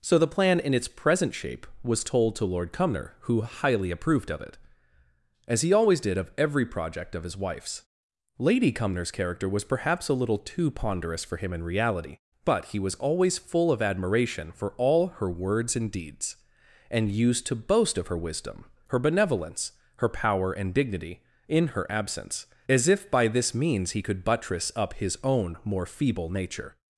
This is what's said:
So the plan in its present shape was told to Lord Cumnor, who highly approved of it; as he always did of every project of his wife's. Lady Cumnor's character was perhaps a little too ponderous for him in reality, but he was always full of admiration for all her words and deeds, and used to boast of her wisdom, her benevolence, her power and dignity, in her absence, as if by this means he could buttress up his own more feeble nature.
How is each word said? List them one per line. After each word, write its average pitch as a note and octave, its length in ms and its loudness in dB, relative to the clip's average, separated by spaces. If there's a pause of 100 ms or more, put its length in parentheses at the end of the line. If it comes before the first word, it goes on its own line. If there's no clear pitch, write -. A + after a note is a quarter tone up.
So - 160 4
the D#3+ 100 6
plan F#3 320 4
in C#3 140 2
its B2 140 2
present - 480 0
shape - 320 -10 (160)
was A2+ 200 0
told A2+ 320 2
to A2 100 0
Lord F2+ 280 -2
Cumnor, C3+ 480 -2
who A#2 200 0
highly G#2+ 500 0
approved B2+ 400 0
of D2+ 100 -6
it; - 160 -14 (880)
as A#2 140 2
he E3 100 4
always G#3 300 6
did F#2+ 160 0
of F#2 200 -4
every C#3+ 280 2
project E2 480 -6
of E2 100 -6
his F2 140 -8
wife's. - 460 -6 (560)
Lady F3+ 320 4
Cumnor's F#2 400 -2
character F2+ 360 -2
was G2+ 160 0
perhaps D#3 460 -2
a C#3+ 60 2
little A2+ 240 0
too E3 320 -2
ponderous E2+ 520 -4
for - 140 -8
him F2+ 160 -4
in E2 80 -4
reality, F2 560 -2 (280)
but A2 200 0
he - 140 -6
was F#2+ 160 -2
always F3+ 420 0
full E3+ 340 0
of A2+ 120 0
admiration F#2+ 680 0
for - 260 -6
all D#3+ 300 4 (120)
her G2 100 -2
words G2 460 -2
and A2+ 160 -4
deeds, D#2+ 460 -10 (520)
and A2 220 0
used A#2+ 340 2
to C3+ 100 -2
boast G3 440 2
of F2 80 -4
her F2 100 -2
wisdom, - 480 -8 (220)
her B2+ 120 0
benevolence, C3+ 760 0 (240)
her A#2+ 120 2
power F#2+ 420 0
and F#2+ 220 -4
dignity, F#2+ 500 -2 (240)
in E3 200 2
her G2+ 240 -4
absence, G2+ 560 -6 (200)
as C3 200 4
if G3 240 2
by B2 160 6
this A#2+ 260 0
means A#2 380 0
he G#2 140 -2
could F#2+ 200 -4
buttress G2 540 -2
up G#2 160 -2
his - 320 -4
own G#2+ 400 0
more F#2+ 200 -2
feeble F#2 440 -2
nature. - 500 -6 (180)